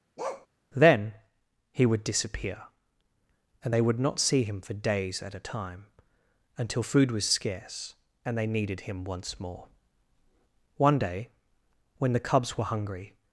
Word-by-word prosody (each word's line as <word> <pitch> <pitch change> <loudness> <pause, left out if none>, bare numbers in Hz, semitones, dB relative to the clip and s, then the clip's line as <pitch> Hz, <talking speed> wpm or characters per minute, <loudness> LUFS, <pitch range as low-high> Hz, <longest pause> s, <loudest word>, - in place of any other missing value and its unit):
Then 115 -10 +7 0.6
he 130 - +3
would 110 -2 +2
disappear, - - -3 1.0
and 115 - -2
they 115 0 +4
would 115 +1 +2
not 145 +3 0
see 135 -3 +4
him 105 -3 -7
for 115 - -9
days 100 -3 -2
at 100 0 -11
a 95 - -11
time, 95 -3 -9 0.7
until 120 0 -2
food 135 +2 +4
was 105 -3 -1
scarce 95 - -1 0.3
and 120 -2 -3
they 110 -1 -1
needed 105 -4 -3
him 95 -3 -9
once 95 0 -7
more. 90 -2 -11 1.1
One 140 0 +6
day, 100 +1 -4 0.7
when 130 -2 +1
the 120 - +3
cubs 120 -3 +1
were 115 - -1
hungry 100 -3 -6
110 Hz, 145 wpm, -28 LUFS, 100-120 Hz, 1.1 s, Then